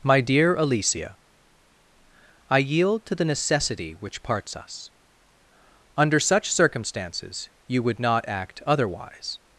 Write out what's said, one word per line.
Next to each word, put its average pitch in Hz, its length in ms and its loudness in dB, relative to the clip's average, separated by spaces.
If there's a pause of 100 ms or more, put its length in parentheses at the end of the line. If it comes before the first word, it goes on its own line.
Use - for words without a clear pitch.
My 135 160 6
dear 143 360 4
Alicia, 123 600 -2 (1300)
I 135 80 4
yield 170 480 0
to - 80 -4
the 180 100 -2
necessity 139 760 -2
which 98 240 -12
parts - 320 -4
us. - 340 -16 (1080)
Under 151 220 4
such - 340 0
circumstances 104 960 -2 (180)
you 127 140 0
would 117 180 0
not 117 260 2
act 98 400 -8
otherwise. 120 760 -2 (200)